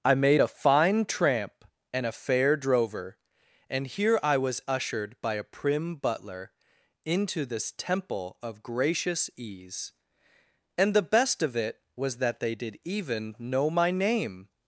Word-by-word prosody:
I 135 +2 +6
made 140 +2 +6
a - - +6
fine 165 +10 +4
tramp 115 - 0 0.3
and 130 -2 -1
a 115 - -3
fair 130 +4 +3
drover; 125 -7 0 0.5
and 135 +1 -2
here 215 - +2
I 145 -1 +4
was 130 -2 -1
ushered 120 -4 -3
by 110 -2 -1
a 105 - -4
prim 150 +7 -2
butler 95 -8 -5 0.5
into 175 -2 -1
this 115 -4 -4
temple 180 - -4
of 115 -3 -10
gracious 155 +8 0
ease. 95 -6 -9 0.8
And 200 +3 +4
the 210 - +6
best 235 +2 +3
of 130 -6 -1
it 110 -2 -2 0.2
was 130 -2 -3
that 120 -2 0
they 115 0 -2
did 110 -3 -8
even 120 - -4
know 130 +5 0
my 170 +2 +3
name. 185 - -1
135 Hz, 150 wpm, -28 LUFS, 115-170 Hz, 0.8 s, I